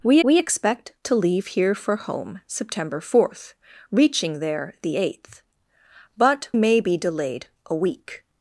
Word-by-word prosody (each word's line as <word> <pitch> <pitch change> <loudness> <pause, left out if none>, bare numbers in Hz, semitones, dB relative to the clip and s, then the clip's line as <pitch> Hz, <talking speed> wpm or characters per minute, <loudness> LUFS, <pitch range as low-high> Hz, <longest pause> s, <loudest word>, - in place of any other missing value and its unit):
We 260 +7 +7
we 295 +6 +6
expect 235 -9 0
to 250 - 0
leave 190 -3 +1
here 190 +1 +1
for 205 +1 -2
home - - -9
September - - -5
fourth, 470 - +1 0.4
reaching 195 - +3
there 155 -2 -5
the - - -3
eighth - - -5 0.7
but 280 +5 +3
may 225 0 +5
be 180 -5 0
delayed 150 -8 -4 0.2
a 165 - -1
week. 305 - -4
210 Hz, 145 wpm, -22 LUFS, 175-275 Hz, 0.7 s, We